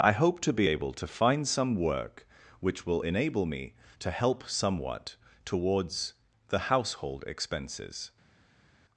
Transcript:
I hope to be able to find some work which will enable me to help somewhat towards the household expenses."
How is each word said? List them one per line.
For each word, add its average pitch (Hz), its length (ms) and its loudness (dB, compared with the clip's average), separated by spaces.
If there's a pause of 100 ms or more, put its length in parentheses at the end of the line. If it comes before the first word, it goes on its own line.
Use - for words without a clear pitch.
I 104 100 8
hope 170 280 2
to 156 100 2
be 107 160 4
able 71 280 2
to - 160 -8
find 135 380 2
some 127 280 0
work 73 500 -2 (360)
which 92 260 -2
will 85 160 0
enable 104 460 0
me 67 260 -6 (280)
to 92 100 -2
help 127 380 0
somewhat 71 680 -2 (300)
towards 92 720 0 (340)
the 98 100 0
household 78 680 -2
expenses." 67 840 -8 (840)